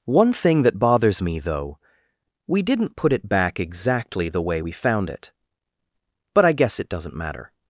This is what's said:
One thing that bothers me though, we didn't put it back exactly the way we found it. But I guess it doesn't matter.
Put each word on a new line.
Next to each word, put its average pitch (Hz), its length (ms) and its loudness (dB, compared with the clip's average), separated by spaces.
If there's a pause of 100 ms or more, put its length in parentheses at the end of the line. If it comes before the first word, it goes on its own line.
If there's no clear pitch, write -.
One 214 280 4
thing 160 300 2
that 110 160 2
bothers 117 420 2
me 82 200 -2
though, 73 380 -6 (720)
we 196 140 0
didn't 226 340 -2
put 147 180 0
it 104 160 -4
back 92 300 0
exactly 90 720 -4
the 85 120 -2
way 82 200 -2
we 82 140 -6
found 107 380 -2
it. - 220 -14 (1000)
But 196 120 6
I 170 60 6
guess 139 280 2
it - 100 -8
doesn't 82 260 -8
matter. 76 360 -10 (180)